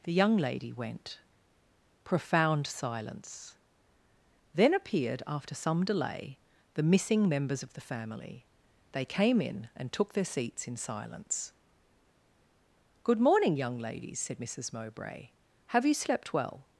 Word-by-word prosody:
The 170 Hz, -, -3 dB
young 200 Hz, +4 st, +6 dB
lady 150 Hz, -, -2 dB
went. -, -, -9 dB, 0.8 s
Profound 155 Hz, -3 st, +3 dB
silence. 115 Hz, -6 st, -7 dB, 0.9 s
Then 225 Hz, -, +7 dB
appeared, 175 Hz, -, 0 dB
after 150 Hz, 0 st, -6 dB
some 160 Hz, +5 st, 0 dB
delay, 180 Hz, -8 st, -3 dB, 0.3 s
the 155 Hz, -, -1 dB
missing 195 Hz, +4 st, +5 dB
members 140 Hz, -2 st, 0 dB
of -, -, -12 dB
the -, -, -14 dB
family; 110 Hz, -4 st, -9 dB, 0.5 s
they 135 Hz, -1 st, -2 dB
came 215 Hz, -, +4 dB
in 115 Hz, -, -6 dB
and 125 Hz, -, -8 dB
took 205 Hz, 0 st, -1 dB
their 200 Hz, -2 st, +1 dB
seats 130 Hz, -9 st, -4 dB
in 120 Hz, -, -7 dB
silence. 115 Hz, -, -5 dB, 1.5 s
"Good 235 Hz, -1 st, +4 dB
morning, 295 Hz, -, +6 dB
young 125 Hz, -2 st, -3 dB
ladies!" 115 Hz, -1 st, -7 dB
said -, -, -5 dB
Missus -, -, -7 dB
Mowbray. 110 Hz, -1 st, -11 dB, 0.4 s
"Have 240 Hz, +2 st, +6 dB
you 295 Hz, 0 st, +5 dB
slept -, -, -1 dB
well?" -, -, -3 dB
155 Hz, 130 wpm, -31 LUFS, 125-205 Hz, 1.5 s, Then